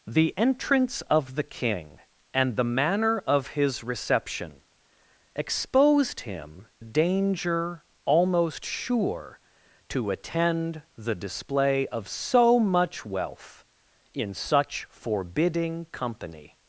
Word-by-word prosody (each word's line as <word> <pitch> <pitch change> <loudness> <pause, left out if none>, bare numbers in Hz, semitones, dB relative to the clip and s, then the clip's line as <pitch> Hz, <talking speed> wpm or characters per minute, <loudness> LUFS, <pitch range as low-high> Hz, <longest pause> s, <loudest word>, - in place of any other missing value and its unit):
The 160 0 +3
entrance 255 +2 +2
of 135 -4 +1
the 150 - 0
king 90 - -4 0.3
and 130 -3 +2
the 125 - +2
manner 195 - +2
of 140 -4 +1
his 140 -5 -1
reception 125 -1 -2 0.7
exposed 285 0 +3
him 90 -1 -11
danger 170 - 0 0.2
almost 170 +1 +3
sure 375 - -2 0.5
to - - -2
attend 165 -1 -1
the 115 0 -3
display 135 +8 0
of 110 -3 -6
so 245 -2 +5
much 180 -5 +1
wealth 95 -3 -7 0.5
in 100 - -4
such 80 - 0
forbidding 165 - -2
company. 85 - -9
155 Hz, 100 wpm, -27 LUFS, 115-180 Hz, 0.7 s, so